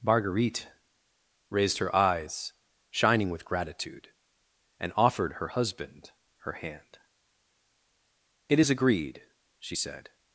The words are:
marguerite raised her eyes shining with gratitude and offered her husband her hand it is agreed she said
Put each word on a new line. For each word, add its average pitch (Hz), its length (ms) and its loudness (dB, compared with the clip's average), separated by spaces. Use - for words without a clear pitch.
marguerite 110 640 0
raised 101 260 2
her 92 180 -2
eyes 90 580 0
shining 110 400 2
with 85 160 -8
gratitude 80 640 -6
and 87 180 -6
offered 107 360 2
her - 160 -8
husband - 640 -6
her - 100 -8
hand - 460 -14
it 147 140 6
is 147 100 6
agreed 113 540 2
she - 180 -10
said 71 360 -8